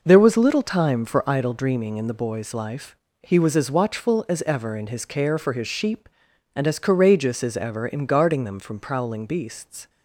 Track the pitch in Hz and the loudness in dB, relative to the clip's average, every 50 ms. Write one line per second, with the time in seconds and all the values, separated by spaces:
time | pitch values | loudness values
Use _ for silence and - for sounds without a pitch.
0 | _ 165 185 196 214 226 - 226 233 277 302 294 - - - 185 165 147 127 117 | _ 8 8 8 8 8 6 6 2 4 2 2 -2 0 -2 0 0 2 0 -2
1 | 113 - - 143 - 135 139 135 127 123 120 117 135 135 127 120 113 107 107 107 | -2 0 0 0 0 2 -2 0 -2 -4 -4 -2 -2 -2 -2 -2 -4 -6 -6 -6
2 | 110 113 117 110 120 113 110 110 107 - - 117 110 107 113 143 - - _ _ | -6 -6 -4 -4 -6 -6 -4 -8 -8 -8 -8 -6 -6 -6 -8 -10 -12 -18 _ _
3 | _ _ _ _ - - 180 175 165 160 139 160 139 135 139 170 196 214 - - | _ _ _ _ -4 2 2 4 4 4 2 2 0 2 0 0 0 0 -2 -4
4 | - 240 226 220 - - 180 156 - 156 151 127 110 113 110 107 107 104 120 113 | -2 0 0 0 0 -2 -4 -2 -2 -2 -2 -2 -4 -6 -6 -6 -6 -8 -8 -10
5 | - - - 147 143 147 156 156 - 143 127 127 110 - - - - 214 220 - | -10 -8 -4 -2 -2 -2 -2 -2 -4 -4 -4 -4 -6 -6 -6 -4 -2 -2 -4 -4
6 | _ _ _ _ _ _ _ _ _ _ _ 139 143 156 147 - - - 190 180 | _ _ _ _ _ _ _ _ _ _ _ -2 -2 -2 -2 -2 0 0 4 6
7 | 185 196 202 165 135 127 120 - - 120 107 95 98 117 107 110 117 123 - 143 | 6 6 6 6 4 -2 -2 -2 -6 -4 -4 -4 -6 -6 -6 -6 -6 -4 -4 -6
8 | 143 131 143 143 160 170 156 135 123 104 98 98 - - 110 104 - - 139 131 | -2 0 2 2 2 2 0 -2 -4 -6 -8 -10 -10 -12 -12 -12 -8 -6 -4 -4
9 | 123 117 113 107 110 104 156 180 127 110 - - - _ - - - _ _ _ | -4 -6 -6 -8 -6 -6 -6 -6 -6 -8 -12 -16 -20 _ -20 -20 -20 _ _ _